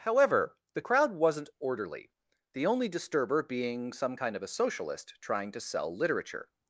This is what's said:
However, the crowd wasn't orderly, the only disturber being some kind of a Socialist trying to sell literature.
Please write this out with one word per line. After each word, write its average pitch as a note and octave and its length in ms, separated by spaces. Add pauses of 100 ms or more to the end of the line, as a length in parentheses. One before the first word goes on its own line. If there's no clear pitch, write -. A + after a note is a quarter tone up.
However, A3 560 (160)
the E3+ 80
crowd C4+ 320
wasn't D#3 380 (100)
orderly, G#2 540 (400)
the C3+ 120
only B3 220
disturber D3+ 560
being B2 480
some B2+ 240
kind A#2+ 220
of F#2+ 80
a G2 40
Socialist - 760
trying G2+ 300
to A#2 100
sell E2 340
literature. A#2+ 540 (200)